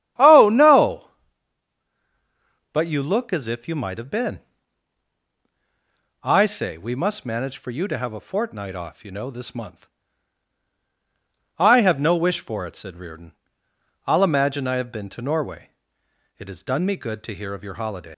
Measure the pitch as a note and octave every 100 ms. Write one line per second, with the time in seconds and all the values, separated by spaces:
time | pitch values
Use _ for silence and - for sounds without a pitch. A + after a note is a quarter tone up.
0 | _ - C#4 D#4 G#3+ A3+ D4+ C4+ A#2 E2
1 | _ _ _ _ _ _ _ _ _ _
2 | _ _ _ _ _ _ _ D3+ E3+ D3
3 | C#3 G#3+ B3 E3+ A2+ A#2 - D#3+ G2 F#2+
4 | B2+ G#3+ B3 F#2+ _ _ _ _ _ _
5 | _ _ _ _ _ _ _ _ _ _
6 | _ _ B2 E3 G#3 - G2 D#2+ G2+ B2
7 | F#3 - B2 A2+ C3+ - - B2 G3 B2
8 | A#2+ G#2+ - G3 A3+ G#2 G2 F2+ E2 -
9 | G#2 F#2+ B2+ B2 - B2 G2+ _ _ _
10 | _ _ _ _ _ _ _ _ _ _
11 | _ _ _ _ _ - F#3+ B3 G3 C#3
12 | D3 F3 F3 F3 - G#2+ F2+ - G2 F2
13 | F2 D#2+ E2 _ _ _ _ _ _ _
14 | - D#3+ F#3+ C#3+ C#3 C#3+ C3 B2+ A#2+ A2+
15 | G2 - B2 D#3+ G#2+ E2 - _ _ _
16 | _ _ _ _ F#2+ F#2 - C#3 F#3 G3+
17 | A#2 G#2+ - F#2+ G2+ G2 G2+ F#2+ A2+ F#2
18 | E2